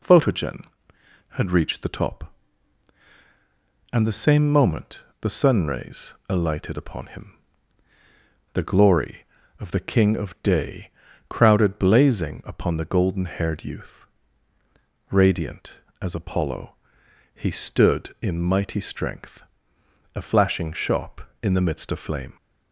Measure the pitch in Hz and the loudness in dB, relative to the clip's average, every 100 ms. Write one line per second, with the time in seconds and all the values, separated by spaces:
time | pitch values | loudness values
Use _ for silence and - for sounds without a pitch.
0 | - 180 107 87 65 - - _ _ _ | 6 6 6 -4 -8 -10 -18 _ _ _
1 | _ _ _ - 98 90 78 - - - | _ _ _ -6 2 2 2 -4 -8 -4
2 | 87 - - _ _ _ _ _ _ _ | -4 -4 -16 _ _ _ _ _ _ _
3 | _ _ _ _ _ _ _ _ _ 120 | _ _ _ _ _ _ _ _ _ 0
4 | 110 107 - 147 147 147 117 78 - - | 0 0 2 4 4 4 2 0 -10 -20
5 | _ _ 104 - 139 117 76 65 - - | _ _ -4 2 2 4 0 -4 -8 -10
6 | - - - 92 82 78 - 73 - - | -12 -12 -4 -2 0 -2 -6 -10 -8 -12
7 | 67 - - _ _ _ _ _ _ _ | -12 -16 -18 _ _ _ _ _ _ _
8 | _ _ _ _ _ - 82 95 104 85 | _ _ _ _ _ -6 0 4 6 4
9 | 60 - _ _ _ _ 95 92 - 120 | 0 -12 _ _ _ _ -6 -6 -2 2
10 | 104 110 101 - 104 85 67 - - _ | 2 2 -4 -4 0 0 -2 -12 -18 _
11 | _ _ _ - 113 107 104 - 92 113 | _ _ _ 2 4 6 2 2 4 6
12 | 143 107 76 82 - - 90 80 80 92 | 4 2 -4 -8 -14 -6 -4 -2 -2 0
13 | 92 95 90 - 82 80 - - - - | 0 -2 -8 -4 -4 -4 -10 -12 -16 -20
14 | _ _ _ _ _ _ _ _ _ _ | _ _ _ _ _ _ _ _ _ _
15 | _ 95 95 90 69 - - - _ _ | _ 4 4 4 -6 -10 -20 -20 _ _
16 | 90 82 - - 76 55 50 _ _ _ | -8 -8 -6 -4 -4 -6 -12 _ _ _
17 | _ _ _ _ 95 - - - 101 71 | _ _ _ _ -4 -4 -4 2 2 2
18 | - - 107 85 87 98 98 107 - - | -6 -8 -6 -2 0 0 -2 -6 -6 -6
19 | 64 50 - - _ _ _ _ _ _ | -8 -8 -20 -20 _ _ _ _ _ _
20 | _ - - 110 98 - 80 80 - 76 | _ -12 0 2 2 -2 -6 -6 -2 -2
21 | - - - _ 104 92 90 78 - 85 | -4 -16 -20 _ 0 2 0 -2 -6 -8
22 | - 73 65 _ _ _ _ | -6 -8 -8 _ _ _ _